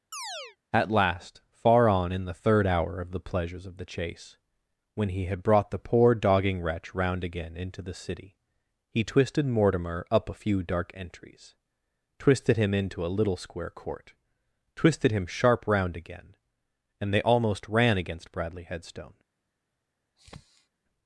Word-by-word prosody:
At -, -, +2 dB
last, 90 Hz, -4 st, +1 dB
far 115 Hz, 0 st, +5 dB
on 90 Hz, -3 st, +2 dB
in 95 Hz, 0 st, -5 dB
the 90 Hz, -, -8 dB
third 105 Hz, +2 st, +3 dB
hour 90 Hz, -1 st, -1 dB
of 90 Hz, 0 st, -9 dB
the 95 Hz, 0 st, -7 dB
pleasures 90 Hz, 0 st, -6 dB
of 90 Hz, -2 st, -16 dB
the 90 Hz, -, -12 dB
chase, 85 Hz, -3 st, -10 dB, 0.6 s
when 105 Hz, -1 st, -2 dB
he 95 Hz, 0 st, -5 dB
had 95 Hz, 0 st, -6 dB
brought 105 Hz, 0 st, +3 dB
the 100 Hz, -, -6 dB
poor 120 Hz, +3 st, +5 dB
dogging 95 Hz, -3 st, +2 dB
wretch 85 Hz, -1 st, -6 dB
round 90 Hz, -1 st, -2 dB
again 85 Hz, -2 st, -9 dB
into 95 Hz, +2 st, -10 dB
the 95 Hz, -1 st, -11 dB
City, -, -, -12 dB, 0.5 s
he 115 Hz, -, 0 dB
twisted 135 Hz, +8 st, +2 dB
Mortimer 95 Hz, -7 st, 0 dB
up -, -, +2 dB
a -, -, -8 dB
few 100 Hz, -3 st, -2 dB
dark 90 Hz, +1 st, -4 dB
entries, 95 Hz, -2 st, -17 dB, 0.6 s
twisted 130 Hz, -3 st, +3 dB
him 100 Hz, -2 st, +2 dB
into 95 Hz, -3 st, -3 dB
a 90 Hz, +3 st, -4 dB
little 100 Hz, -4 st, +1 dB
square -, -, -10 dB
court, -, -, -12 dB, 0.6 s
twisted 160 Hz, -8 st, +3 dB
him 105 Hz, -4 st, -2 dB
sharp 120 Hz, +5 st, +2 dB
round 95 Hz, -5 st, +1 dB
again, 85 Hz, -1 st, -16 dB, 0.6 s
and 100 Hz, 0 st, -3 dB
they 105 Hz, -, +4 dB
almost 110 Hz, -4 st, +2 dB
ran 115 Hz, 0 st, +4 dB
against 85 Hz, -1 st, -7 dB
Bradley 85 Hz, 0 st, -8 dB
Headstone. 85 Hz, -2 st, -13 dB
95 Hz, 155 wpm, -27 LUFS, 90-105 Hz, 0.6 s, far